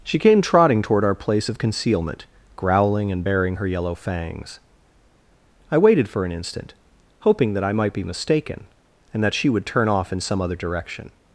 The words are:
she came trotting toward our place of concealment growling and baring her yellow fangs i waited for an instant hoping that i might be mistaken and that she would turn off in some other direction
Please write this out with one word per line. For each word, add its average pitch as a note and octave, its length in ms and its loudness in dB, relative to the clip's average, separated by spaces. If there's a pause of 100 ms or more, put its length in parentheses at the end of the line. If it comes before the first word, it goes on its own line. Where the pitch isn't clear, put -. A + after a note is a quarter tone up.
she - 160 -2
came G#3+ 220 6
trotting E3 400 4
toward G2+ 220 2
our G2+ 120 2
place G#2+ 340 -2
of A2 100 -8
concealment G2+ 680 -2 (300)
growling G2+ 560 2
and F2+ 120 -4
baring F#2+ 360 0
her G2 120 -6
yellow F2 280 -4
fangs E2+ 640 -8 (1120)
i D#3 60 2
waited F3+ 320 6
for F#2 160 -2
an F2 60 -4
instant - 420 -10 (480)
hoping C#3+ 320 2
that G2 100 -2
i G2 80 0
might G#2+ 220 0
be G2 100 -6
mistaken G2 640 -4 (460)
and G#2+ 100 0
that G#2 100 2
she - 160 0
would G#2 160 0
turn A2+ 220 0
off G2 240 0
in F#2 80 -4
some F#2+ 220 -4
other F2 140 -4
direction F2 560 -10 (220)